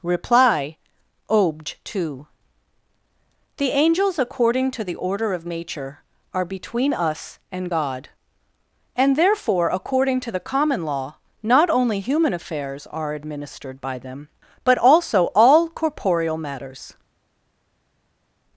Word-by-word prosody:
Reply 175 - +3 0.5
Obj. 165 -8 0
Two: 155 - -5 1.3
The 280 -3 0
angels 330 +7 +2
according 260 -1 +1
to 235 -3 -5
the 180 -4 -6
order 200 +4 -2
of 175 -3 -5
nature 165 -5 -7 0.3
are 185 0 -1
between 235 +9 -2
us 160 - -3
and 185 -1 -5
God; 145 -6 -3 0.9
and 270 +2 +3
therefore 330 - +2
according 260 +6 0
to 240 - -7
the 185 - -3
common 270 - -1
law 140 -1 -5 0.3
not 260 +10 +5
only 245 -8 +2
human 285 +6 +1
affairs 145 -5 -7
are 155 -1 -4
administered 145 -3 -10
by 130 -1 -5
them, 130 +3 -12 0.3
but 255 -1 +5
also 250 - +5
all 285 +10 +7
corporeal 180 - -1
matters. 135 -4 -9
185 Hz, 115 wpm, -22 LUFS, -, 1.3 s, all